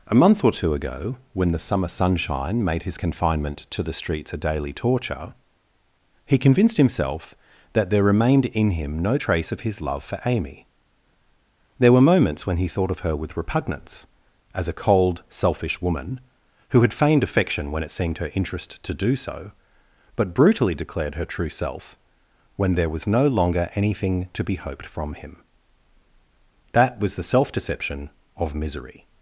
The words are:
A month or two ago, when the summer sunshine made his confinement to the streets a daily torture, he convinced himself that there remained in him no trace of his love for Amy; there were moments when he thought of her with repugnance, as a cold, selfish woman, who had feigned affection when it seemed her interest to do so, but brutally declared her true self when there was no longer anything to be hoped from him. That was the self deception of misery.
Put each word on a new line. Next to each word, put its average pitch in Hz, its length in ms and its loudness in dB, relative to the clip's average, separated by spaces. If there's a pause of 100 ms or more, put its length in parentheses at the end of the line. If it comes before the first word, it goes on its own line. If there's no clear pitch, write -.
A - 80 -2
month 185 280 6
or 117 80 6
two 80 220 0
ago, 73 420 -6 (180)
when 90 180 2
the 82 80 0
summer 95 280 -2
sunshine 92 760 -2
made 82 180 -2
his 92 140 -8
confinement 80 640 -2 (120)
to 92 140 -4
the 78 80 -4
streets 76 420 -6
a 80 40 -8
daily 76 340 -4
torture, 90 640 -4 (920)
he 139 120 2
convinced 139 400 4
himself 80 580 0 (380)
that 98 160 0
there 101 120 4
remained 117 440 4
in 107 260 0
him 78 260 -4
no 104 200 0
trace 85 360 -2
of 104 100 -8
his 101 200 -6
love 71 220 -4
for - 200 -10
Amy; 110 440 -4 (1120)
there 123 120 8
were 135 220 8
moments 95 320 2
when 87 120 0
he 90 120 0
thought 92 220 -2
of 90 80 -4
her 80 160 -2
with 76 200 -8
repugnance, - 680 -6 (480)
as 87 140 -4
a 82 120 -8
cold, 92 500 2
selfish - 520 -2
woman, 90 380 -4 (500)
who 120 120 6
had 117 120 2
feigned 147 300 4
affection 78 480 -2
when 80 120 -2
it 76 80 -8
seemed 82 280 -2
her 78 160 -4
interest - 480 -6
to 90 100 -6
do 104 220 0
so, 80 360 -10 (640)
but 92 180 -2
brutally 123 420 4
declared 76 400 -6
her 82 100 -4
true 82 240 -4
self - 480 -8 (580)
when 92 200 2
there 85 140 2
was 80 180 -4
no 120 200 2
longer 87 460 2
anything 95 600 -2
to 104 100 -4
be 92 120 -2
hoped - 300 -12
from 76 300 -8
him. 76 280 -18 (1300)
That 123 260 4
was 101 160 -2
the 90 80 -6
self 127 280 2
deception - 600 -6 (240)
of 78 180 -4
misery. 73 540 -8 (140)